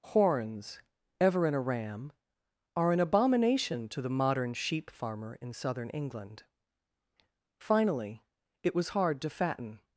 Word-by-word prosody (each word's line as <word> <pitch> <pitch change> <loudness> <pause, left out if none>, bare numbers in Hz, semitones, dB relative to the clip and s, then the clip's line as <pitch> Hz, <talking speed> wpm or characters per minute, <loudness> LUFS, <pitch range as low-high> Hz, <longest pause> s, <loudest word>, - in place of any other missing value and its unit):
Horns, 120 - +1 0.4
ever 185 -2 +5
in 155 - +2
a 140 - +1
ram, 120 0 -4 0.6
are 170 0 +3
an 175 - +3
abomination 230 - +3
to 140 - -6
the 130 - -4
modern 130 -1 +1
sheep 155 +6 -3
farmer 110 -1 -8
in 120 -1 -10
Southern 125 -1 -5
England. 115 -8 -8 1.2
Finally, 145 - +1 0.4
it 175 - +1
was 175 -1 0
hard 170 -8 +1
to 155 - -3
fatten. 125 - -4
135 Hz, 130 wpm, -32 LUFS, 115-175 Hz, 1.2 s, ever